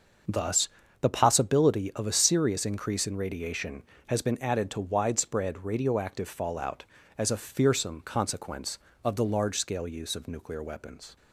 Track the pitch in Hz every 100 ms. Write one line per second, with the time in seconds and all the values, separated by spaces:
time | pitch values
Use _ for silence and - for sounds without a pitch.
0 | _ _ - 107 85 - - - _ _
1 | 120 - 120 - 117 135 156 110 95 -
2 | 107 - - 170 143 95 107 101 - 101
3 | 104 98 95 92 85 87 - 67 - -
4 | - 120 123 117 127 120 98 107 95 101
5 | 110 117 - 107 95 87 98 113 131 113
6 | 85 - 92 - 85 85 69 71 - -
7 | - - 107 110 - - 135 131 90 80
8 | - 120 101 - - 69 65 - _ _
9 | 120 107 110 104 104 95 - 95 85 82
10 | 80 85 78 80 - 78 78 76 - -
11 | - - _